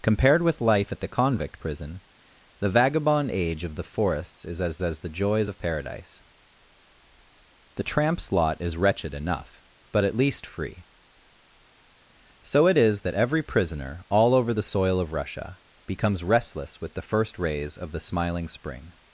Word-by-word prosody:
Compared 130 +9 +5
with 165 -5 +1
life 105 -3 +3
at - - -6
the - - -5
convict 125 -2 -1
prison, 80 +3 -8 0.6
the 100 - 0
vagabond 145 +6 +3
age 85 -3 -2
of 80 -3 -7
the - - -6
forests - - -3
is 85 +1 -8
as 85 -2 -2
as 80 -3 -3
the 85 - -8
joys 100 +5 0
of 100 - -9
Paradise. 80 -4 -6 1.5
The - - -3
tramp's 155 +3 +1
lot 80 -2 +2
is 85 -2 -4
wretched 90 -6 +1
enough, 80 +4 -6 0.3
but 105 - +4
at 100 +3 0
least 140 +1 +2
free. 90 - -9 1.6
So 150 +5 +5
it 185 -5 +5
is 105 -2 +5
that - - -3
every 120 +10 +2
prisoner 80 - -2
all 110 +5 +5
over 120 -2 +4
the 105 - -1
soil 95 -2 +1
of 80 -3 -4
Russia, 70 -2 -7 0.3
becomes 95 -1 -1
restless 115 +6 +2
with - - -9
the - - -7
first 110 -3 -2
rays 75 -4 -2
of - - -10
the - - -6
smiling 85 -1 -1
spring. 80 +2 -8
95 Hz, 165 wpm, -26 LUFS, 85-120 Hz, 1.6 s, Compared